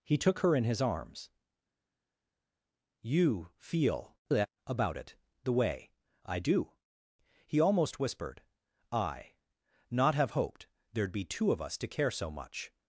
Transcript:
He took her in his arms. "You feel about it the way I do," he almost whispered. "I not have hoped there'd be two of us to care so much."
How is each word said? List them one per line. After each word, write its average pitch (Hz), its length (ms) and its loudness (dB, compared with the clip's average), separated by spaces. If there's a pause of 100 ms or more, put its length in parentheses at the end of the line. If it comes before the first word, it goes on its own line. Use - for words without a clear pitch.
He 147 140 2
took 185 220 2
her 170 160 4
in 127 80 4
his 113 180 0
arms. - 480 -4 (1700)
"You 117 560 2
feel 123 600 -2 (500)
about 101 300 -2
it - 180 -14 (280)
the 131 80 0
way 98 400 0 (340)
I 90 140 -4
do," 165 340 0 (720)
he 151 160 0
almost 175 380 2
whispered. 82 420 -6 (500)
"I 87 440 -4 (560)
not 131 240 2
have 139 160 0
hoped - 380 -4 (260)
there'd 104 200 -2
be 98 120 -4
two - 260 -2
of 82 100 0
us 73 180 -8
to - 80 -6
care 143 240 -2
so 82 200 -6
much." - 420 -12 (160)